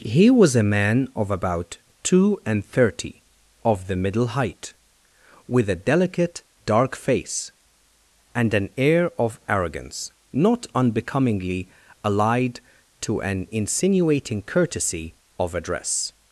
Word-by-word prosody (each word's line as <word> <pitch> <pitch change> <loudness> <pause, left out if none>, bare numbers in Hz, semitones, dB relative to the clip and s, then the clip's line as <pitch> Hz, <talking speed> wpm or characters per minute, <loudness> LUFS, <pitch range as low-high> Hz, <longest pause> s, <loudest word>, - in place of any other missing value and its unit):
He 170 - +6
was 195 - +7
a 115 - +5
man 105 +5 +2
of 110 -3 -3
about 90 -3 -4 0.2
two 195 +2 +4
and 105 -2 -2
thirty, 110 -2 0 0.4
of 110 -5 +1
the 95 0 -4
middle 100 +6 0
height, 120 - -4 0.7
with 125 -4 +2
a 100 - +1
delicate 175 - 0 0.2
dark 115 +4 +2
face - - -2 0.8
and 120 -2 +1
an 100 -2 0
air 165 +5 +4
of 115 -1 -1
arrogance 90 -7 -3 0.2
not 220 - +2
unbecomingly 110 -6 -1 0.4
allied 115 +4 +1 0.4
to - - -3
an 95 -1 -4
insinuating 140 - +1
courtesy 90 - -1 0.2
of 90 -1 -3
address. 85 - -2
115 Hz, 120 wpm, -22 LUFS, 100-140 Hz, 0.8 s, was